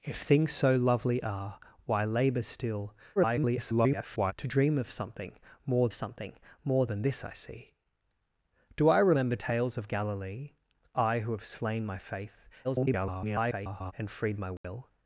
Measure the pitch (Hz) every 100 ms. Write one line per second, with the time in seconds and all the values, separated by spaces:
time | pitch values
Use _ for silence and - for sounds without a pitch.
0 | - - - 147 156 - 135 127 123 123
1 | 123 123 110 101 98 - - - - 104
2 | 107 117 131 123 113 - 120 104 101 -
3 | - 202 113 120 120 123 - 113 117 143
4 | - - 95 - 131 135 143 147 120 -
5 | 101 - 101 - - - - 123 120 -
6 | 107 - 101 - - - 143 131 127 104
7 | 127 - - - - - - _ _ _
8 | _ _ _ _ _ _ _ - 151 175
9 | 196 143 127 120 - 117 123 117 107 104
10 | 104 101 95 107 143 _ _ _ _ -
11 | 110 117 110 110 - - 113 110 107 95
12 | - 98 104 - - - 127 127 131 104
13 | 98 92 104 107 117 104 98 98 92 -
14 | 107 - 110 101 92 92 90 104 - _